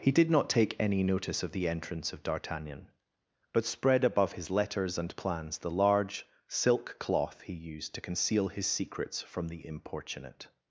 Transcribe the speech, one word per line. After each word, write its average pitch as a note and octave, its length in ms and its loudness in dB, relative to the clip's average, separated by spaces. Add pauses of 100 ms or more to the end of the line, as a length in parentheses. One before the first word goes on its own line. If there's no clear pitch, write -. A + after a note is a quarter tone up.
He C#3 100 6
did E3 200 6
not D#3 180 4
take A2 300 4
any G2+ 240 2
notice F#2+ 400 0
of E2+ 80 -4
the F2+ 160 -2
entrance E2 440 -4
of - 120 -12
D'Artagnan, D#2 640 -6 (640)
but A2+ 120 2
spread C3 380 4
above G2+ 300 4
his F2 160 -8
letters F#2+ 480 0
and E2+ 180 -4
plans D#2+ 440 -4
the F2 100 -6
large G2+ 560 2 (220)
silk - 500 0
cloth - 460 -2
he - 100 -10
used D#2+ 400 -10
to - 80 -10
conceal G2 460 -2
his G2 180 -6
secrets - 560 -4
from - 260 -6
the E2 180 -10
importunate. D2 840 -10 (220)